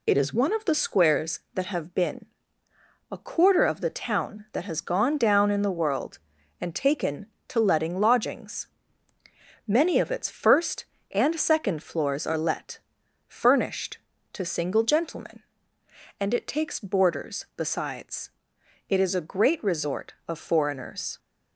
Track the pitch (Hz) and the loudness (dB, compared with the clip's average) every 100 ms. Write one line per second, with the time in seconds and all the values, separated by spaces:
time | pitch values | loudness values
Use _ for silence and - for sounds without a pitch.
0 | - - 139 185 285 427 - 302 - 202 | 2 2 2 0 0 0 0 -2 0 4
1 | 160 147 160 - _ - 185 180 165 185 | 4 4 -2 -10 _ -6 -4 -4 -4 -2
2 | 165 - - _ _ _ _ _ _ _ | -2 -4 -16 _ _ _ _ _ _ _
3 | _ 180 - - 370 370 170 160 170 - | _ -12 -6 4 4 6 2 0 -4 -4
4 | - 202 143 202 - 165 185 156 - 180 | -2 -2 -2 -10 -10 -8 -6 -8 -2 0
5 | 254 302 220 202 208 202 202 170 156 135 | 0 2 4 4 4 2 0 0 0 0
6 | - - _ _ _ _ 175 - 277 294 | -6 -12 _ _ _ _ -6 0 2 2
7 | 165 143 - _ - 233 208 160 160 180 | -2 -4 -12 _ -4 0 4 2 0 0
8 | 214 247 156 92 202 - - _ _ _ | 2 2 0 -8 -12 -14 -14 _ _ _
9 | _ _ _ _ - - - 208 349 294 | _ _ _ _ -20 -14 0 2 4 2
10 | 165 - - - - 294 339 - - _ | 0 -2 -6 0 4 4 4 -10 -14 _
11 | _ 196 277 320 - 311 254 156 - 165 | _ 0 0 0 0 0 2 -4 -4 -2
12 | 143 139 - 156 160 - - - _ _ | 0 -2 -2 0 0 -2 -6 -20 _ _
13 | _ _ _ - 240 269 131 - - - | _ _ _ 0 2 2 0 -6 -10 -14
14 | _ _ _ - 175 - 175 214 226 302 | _ _ _ -8 -6 -4 0 0 2 0
15 | 339 175 - - _ _ _ _ _ - | 0 -10 -14 -18 _ _ _ _ _ -20
16 | - _ 202 196 - 302 311 - 185 190 | -20 _ -2 -2 -2 -4 -4 -6 -2 2
17 | 185 160 - - - - 160 - 147 127 | 2 2 -10 -12 -12 -8 -6 -4 -6 -8
18 | - - - _ _ _ _ _ _ 190 | -12 -14 -14 _ _ _ _ _ _ 0
19 | 190 185 156 185 220 - 208 160 151 127 | 2 0 -4 2 2 2 -2 -2 -2 -6
20 | - - - 165 - 160 147 135 87 101 | -8 -14 -8 -8 0 0 0 -4 -10 -10
21 | - - _ _ _ | -10 -12 _ _ _